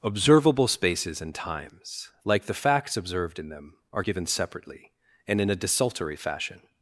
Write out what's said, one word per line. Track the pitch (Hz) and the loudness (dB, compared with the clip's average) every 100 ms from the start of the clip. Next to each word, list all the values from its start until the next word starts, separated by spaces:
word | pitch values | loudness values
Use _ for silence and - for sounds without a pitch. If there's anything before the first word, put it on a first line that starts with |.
Observable | 107 101 147 151 151 135 127 | -4 0 8 8 8 4 2
spaces | - 90 87 90 78 | 2 0 0 -4 -8
and | 80 | -10
times, | 78 - 76 71 - - - - _ | -8 -8 -8 -10 -18 -16 -16 -16 _
like | 104 104 | 0 0
the | - | 0
facts | 98 143 143 - - | 0 2 2 0 -8
observed | 87 90 85 80 | -4 -4 -4 -6
in | 78 | -12
them, | 76 73 _ _ | -14 -16 _ _
are | - | -4
given | 95 95 85 | -4 -4 -4
separately | - 87 - - - - _ _ _ - | -4 -4 -8 -16 -20 -20 _ _ _ -2
and | 104 | 0
in | 101 | 2
a | 95 | 0
desultory | 92 - 127 - 78 73 | -2 0 0 -2 -8 -6
fashion. | 82 76 - - _ _ | -6 -6 -10 -12 _ _